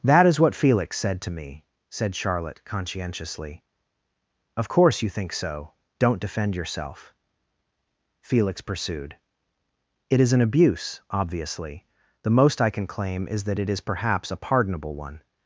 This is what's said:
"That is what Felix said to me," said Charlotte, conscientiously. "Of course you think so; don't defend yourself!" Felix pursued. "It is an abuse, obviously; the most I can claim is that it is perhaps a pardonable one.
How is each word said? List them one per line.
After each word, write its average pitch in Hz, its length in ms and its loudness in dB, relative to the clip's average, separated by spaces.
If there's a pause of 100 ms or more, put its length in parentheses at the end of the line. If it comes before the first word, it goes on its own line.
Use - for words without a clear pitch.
"That 151 220 8
is 160 140 6
what 151 160 4
Felix 113 420 2
said 95 260 -2
to - 80 -6
me," 78 360 -12 (240)
said 101 260 -4
Charlotte, 85 480 -4
conscientiously. 87 1000 -8 (920)
"Of 117 140 -4
course 175 340 4
you 107 80 -2
think 92 240 -8
so; 76 380 -8 (260)
don't 120 240 2
defend 101 340 -4
yourself!" 80 600 -10 (1040)
Felix 104 400 0
pursued. 78 560 -8 (960)
"It 131 100 4
is 127 120 4
an 127 80 6
abuse, 117 680 2
obviously; 82 800 -6 (340)
the - 80 -2
most 135 320 4
I 113 80 4
can 101 160 -4
claim 95 420 -6
is 104 180 -4
that 101 140 -2
it 101 120 -2
is 95 100 -2
perhaps 101 500 -4
a 92 60 -6
pardonable 90 580 -2
one. 73 260 -12 (240)